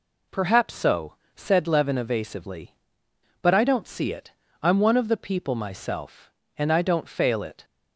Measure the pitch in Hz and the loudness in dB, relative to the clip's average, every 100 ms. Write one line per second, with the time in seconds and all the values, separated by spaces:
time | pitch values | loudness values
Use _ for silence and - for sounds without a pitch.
0 | _ _ _ - 175 233 233 - 151 87 | _ _ _ -4 2 2 2 0 0 0
1 | 78 _ _ - - 185 160 151 139 131 | -2 _ _ -20 0 2 4 0 2 -2
2 | 117 117 110 95 90 87 - _ _ _ | -2 -4 -4 -10 -10 -12 -12 _ _ _
3 | _ _ _ _ 175 190 233 254 - - | _ _ _ _ 2 2 2 0 -2 -6
4 | 127 82 - _ _ _ 160 196 214 247 | -6 -6 -12 _ _ _ 0 4 4 2
5 | 220 226 - 185 - 120 104 95 - 90 | 0 -4 -2 -4 -2 -4 -4 -8 -6 -6
6 | 73 - - _ _ - 151 160 175 165 | -8 -16 -20 _ _ -6 0 0 0 -2
7 | - - 139 110 85 - _ _ _ | -4 0 0 0 -4 -12 _ _ _